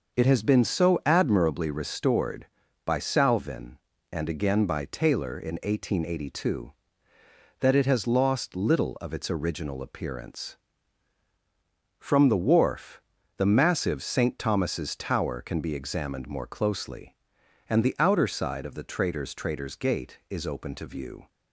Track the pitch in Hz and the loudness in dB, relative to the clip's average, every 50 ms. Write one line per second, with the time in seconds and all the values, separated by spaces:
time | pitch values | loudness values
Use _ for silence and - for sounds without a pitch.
0 | _ _ _ - 120 127 135 113 107 123 135 127 117 - - - 180 185 185 - | _ _ _ 2 4 4 4 4 4 4 6 6 6 4 2 4 4 4 4 4
1 | _ 143 160 180 185 131 104 95 85 80 73 76 82 78 71 73 73 - - - | _ 2 4 4 4 4 4 4 4 2 2 0 -4 -4 -4 -4 -6 -6 -8 -2
2 | - 135 123 95 67 55 52 57 - _ _ _ _ _ _ _ _ - 80 76 | 0 2 2 2 0 -2 -4 -10 -14 _ _ _ _ _ _ _ _ -2 -2 -2
3 | - - - 151 139 131 120 101 71 73 65 58 60 60 67 _ _ _ _ _ | -2 -2 2 2 4 4 2 2 0 -6 -8 -8 -10 -14 -16 _ _ _ _ _
4 | _ _ - 82 78 76 80 73 101 98 101 110 107 85 80 76 73 - - - | _ _ -4 -4 -2 -2 -2 0 0 2 2 2 2 2 0 -4 -4 -8 -6 0
5 | 160 160 135 90 69 64 64 82 - 82 85 - - 104 107 101 - - 104 87 | 0 0 2 0 -2 -6 -8 -6 -6 -6 -6 -4 -4 -4 -4 -4 -2 -2 0 0
6 | 82 85 85 76 73 69 - - - 120 87 64 58 58 _ _ _ _ _ _ | 0 -2 -4 -6 -6 -8 -8 -4 -4 -4 -4 -4 -8 -12 _ _ _ _ _ _
7 | _ _ _ _ _ _ _ _ _ _ _ _ - 131 131 143 127 135 135 117 | _ _ _ _ _ _ _ _ _ _ _ _ 2 4 4 4 4 4 2 0
8 | - 120 120 123 135 135 135 127 - - - 92 98 117 160 151 95 65 - - | 2 0 2 2 2 2 0 -2 -6 -8 -4 -2 2 2 2 2 2 -2 -4 -8
9 | 87 78 78 78 - - 90 76 73 85 80 - 80 71 67 65 65 - - - | -8 -6 -6 -6 -4 -4 -4 -2 -2 -2 -2 -4 -6 -6 -6 -8 -8 -10 -10 -8
10 | 85 73 65 62 58 50 - - - - - _ _ _ _ _ _ _ _ _ | -6 -6 -6 -8 -10 -12 -14 -14 -14 -14 -16 _ _ _ _ _ _ _ _ _
11 | _ _ _ _ _ _ _ _ _ _ _ _ _ _ _ _ _ _ _ _ | _ _ _ _ _ _ _ _ _ _ _ _ _ _ _ _ _ _ _ _
12 | - - 147 139 147 131 110 92 90 117 165 196 113 69 60 - - - - - | -2 2 4 6 6 6 6 4 4 4 6 6 4 2 0 -6 -14 -20 -20 -20
13 | _ _ _ _ _ _ _ - 98 101 101 123 151 175 170 - - 95 76 67 | _ _ _ _ _ _ _ 0 2 4 4 4 4 4 2 0 0 -2 -2 -2
14 | - - - - 120 - - - - 113 107 98 90 85 - - 78 - - _ | -6 -4 0 2 2 2 0 -2 0 0 2 2 2 0 -2 -6 -6 -8 -8 _
15 | - - 127 113 87 69 62 62 - - 90 80 73 82 73 71 67 69 - 85 | -4 -2 0 0 0 -2 -4 -6 -6 -4 -4 -2 -2 -2 -4 -4 -6 -6 -4 -4
16 | 73 71 67 65 64 71 73 67 62 - - - 110 107 101 - - - 62 55 | -4 -4 -6 -8 -8 -6 -6 -8 -8 -8 -4 -2 -2 -2 -2 -4 -8 -10 -12 -12
17 | 50 - _ _ _ _ _ _ _ _ _ _ _ _ 113 113 107 131 - - | -14 -18 _ _ _ _ _ _ _ _ _ _ _ _ 0 2 2 2 0 2
18 | 151 180 202 185 131 101 - - 90 67 67 69 67 73 64 76 71 - - - | 2 2 4 2 2 0 0 -4 -4 -4 -4 -6 -8 -8 -10 -10 -12 -10 -4 -2
19 | 101 87 71 73 69 - - - - 90 78 69 69 67 - _ - 131 123 73 | -2 0 0 -4 -6 -6 -8 -6 -4 -4 -4 -4 -6 -10 -8 _ -2 -2 -2 -2
20 | 64 - - _ _ _ 98 85 76 80 71 69 - 73 69 - 80 65 69 67 | -4 -10 -14 _ _ _ -8 -6 -4 -6 -6 -6 -6 -8 -8 -8 -10 -10 -8 -10
21 | 65 60 53 50 - _ _ _ _ _ | -8 -8 -10 -14 -16 _ _ _ _ _